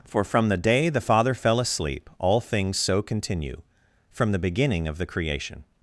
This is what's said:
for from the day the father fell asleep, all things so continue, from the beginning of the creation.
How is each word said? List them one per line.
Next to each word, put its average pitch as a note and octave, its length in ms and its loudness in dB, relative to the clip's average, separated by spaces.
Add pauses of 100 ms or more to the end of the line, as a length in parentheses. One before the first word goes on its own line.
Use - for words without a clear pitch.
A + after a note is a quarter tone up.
for G#2 180 0
from A2+ 260 2
the G2 80 2
day A#2+ 320 2
the C#3 120 0
father A#2 360 2
fell A#2 240 2
asleep, D2+ 500 -4 (100)
all G2 220 2
things F#2+ 360 -2
so G2 240 0
continue, F2+ 600 -6 (500)
from A2 200 0
the G2 80 2
beginning F2+ 480 0
of D#2 100 -6
the F2 100 -4
creation. C#2+ 560 -6 (200)